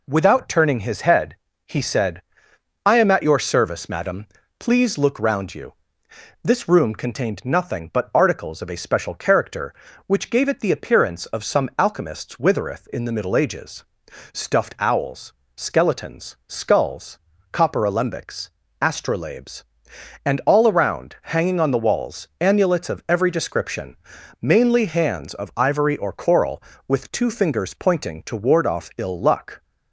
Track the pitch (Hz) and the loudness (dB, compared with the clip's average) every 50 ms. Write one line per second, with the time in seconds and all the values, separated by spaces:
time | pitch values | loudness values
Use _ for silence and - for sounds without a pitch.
0 | _ - 131 156 151 190 233 254 - - - 165 160 151 135 117 98 120 107 - | _ 0 0 4 6 6 4 4 0 0 2 2 2 4 2 0 -2 -4 -6 0
1 | - 165 170 104 78 78 - _ _ _ _ _ _ _ - 147 127 - - 120 | 4 4 4 4 2 -2 -10 _ _ _ _ _ _ _ -6 -4 -4 0 0 0
2 | 101 92 85 - _ _ _ _ _ _ _ _ _ _ _ _ _ 202 233 240 | 0 0 -4 -8 _ _ _ _ _ _ _ _ _ _ _ _ _ 4 4 6
3 | 220 196 196 - - 151 147 131 - - - 127 113 78 85 - - - - 82 | 6 4 4 2 4 2 2 2 0 0 2 2 2 0 -2 -10 -8 -8 -8 -6
4 | 87 92 90 98 110 _ _ _ _ _ _ _ - - 240 247 254 220 - 147 | -6 -6 -8 -10 -12 _ _ _ _ _ _ _ 0 2 2 2 2 0 2 2
5 | 139 143 139 - 107 110 107 98 98 90 - 78 65 62 _ _ _ _ _ _ | 0 0 2 2 0 0 0 0 -4 -6 -10 -12 -12 -14 _ _ _ _ _ _
6 | _ _ - - - - _ _ - 160 247 240 - - 175 175 139 110 107 - | _ _ -20 -20 -20 -20 _ _ 0 0 0 0 2 4 4 4 4 2 -2 -4
7 | - 123 110 - 127 113 104 - - 127 147 180 180 - 107 87 82 80 - 123 | -8 -8 -4 -4 -4 -4 -6 -6 -4 -2 -2 -2 0 -2 -8 -8 -8 -2 -2 -2
8 | - - - 147 185 180 - - - 80 80 - - 82 87 85 - - - 85 | -2 0 2 2 4 4 2 -2 -6 -10 -10 -10 -10 -10 -8 -10 -2 -2 -2 -2
9 | - 98 87 _ - - 196 175 - - - 90 71 69 _ _ - - - - | -2 -6 -10 _ 2 2 2 2 2 -2 -8 -8 -8 -8 _ _ -20 -20 -20 -20
10 | _ - 196 196 - - - 240 277 262 277 _ - 196 151 - - - 233 208 | _ -2 -2 -2 -2 -2 0 0 0 0 -2 _ -2 -2 -2 -2 0 2 2 2
11 | 131 95 85 87 - - - 113 107 - - 143 135 123 _ - 165 208 - - | 2 2 -2 -8 -8 -8 -8 -6 -6 0 0 0 0 0 _ 0 0 0 -2 -4
12 | 98 78 80 - - - - - 117 175 190 131 82 71 71 - _ - - 127 | -10 -10 -10 -12 -14 -16 -12 0 0 0 0 0 -4 -6 -10 -12 _ -8 -6 -4
13 | 120 117 113 110 92 92 104 135 156 113 - - - - - - _ _ _ _ | -4 -2 -4 -4 -2 0 0 0 0 0 -4 -12 -12 -14 -18 -20 _ _ _ _
14 | _ _ - - - - _ - - - - 120 107 - - - 104 110 120 98 | _ _ -20 -20 -20 -16 _ -12 -6 0 0 0 0 -2 -6 -2 0 0 0 0
15 | 73 65 64 - - - _ _ _ _ _ - - - - 160 165 175 139 - | -2 -6 -10 -14 -18 -20 _ _ _ _ _ -12 -12 0 2 2 2 2 0 -2
16 | - 76 60 62 - - - _ _ _ - - - - 104 185 110 69 65 - | -8 -14 -14 -16 -18 -20 -20 _ _ _ -14 -14 2 4 4 4 4 0 -4 -10
17 | - - - _ _ _ _ _ _ _ - - 165 156 - 127 107 104 98 107 | -14 -20 -20 _ _ _ _ _ _ _ 0 0 0 2 2 0 0 0 0 0
18 | 127 117 85 67 - - - - - - _ _ _ _ _ _ - 160 156 - | -2 -2 -6 -8 -12 -14 -14 -14 -16 -16 _ _ _ _ _ _ -2 -2 -2 -2
19 | - - 113 92 82 78 69 65 65 - - - _ _ _ _ _ _ - - | -4 -4 -4 -4 -4 -10 -10 -12 -14 -16 -20 -20 _ _ _ _ _ _ -20 -20
20 | - - - - _ 147 135 139 - 151 180 220 240 226 185 175 151 113 85 65 | -20 -20 -20 -6 _ -2 -2 0 2 4 4 6 6 4 4 4 2 2 0 -4
21 | 64 - - - _ - - 165 170 185 185 175 160 147 127 117 110 110 95 73 | -8 -16 -20 -20 _ -4 -2 0 0 0 0 0 0 2 0 2 2 2 0 0
22 | 62 64 - - - _ _ _ 170 190 208 208 196 180 180 175 175 - 98 - | -2 -8 -10 -16 -18 _ _ _ 2 2 4 4 4 2 2 0 -2 -4 -8 -6
23 | _ - 175 165 185 180 170 170 - - - 113 95 - - - 71 67 - _ | _ -2 0 2 2 0 0 -2 -6 -2 -4 -4 -4 -4 -8 -10 -10 -12 -16 _
24 | _ - - - - - - _ - 127 170 220 247 240 233 240 226 170 156 170 | _ -20 -20 -20 -20 -20 -14 _ 2 4 4 4 6 4 2 2 0 0 0 0
25 | 165 135 95 78 71 - - - 104 98 - 113 127 139 143 147 147 147 147 - | 0 0 -2 -4 -8 -12 -10 -10 -10 -8 -2 0 0 2 2 2 0 0 0 -2
26 | 101 98 - - - - 175 156 90 67 69 - - - - - _ - 135 131 | -4 -8 -8 -4 0 2 4 4 2 0 -4 -8 -14 -20 -20 -20 _ -2 -2 -2
27 | - - - - 240 240 220 - 202 165 120 110 95 - - _ - 185 180 151 | -2 -8 -4 -2 -2 -2 0 0 0 0 0 -2 -4 -4 -8 _ 0 0 0 0
28 | - 92 78 82 - - 123 104 101 123 151 170 143 107 85 85 - - - - | -4 -8 -10 -10 -10 -10 -10 -4 2 4 4 4 4 0 -2 -4 -6 -10 -10 -8
29 | 110 92 90 85 101 147 - - - - - - _ _ _ _ _ _ | -6 -6 -6 0 2 0 0 0 -4 -18 -20 -20 _ _ _ _ _ _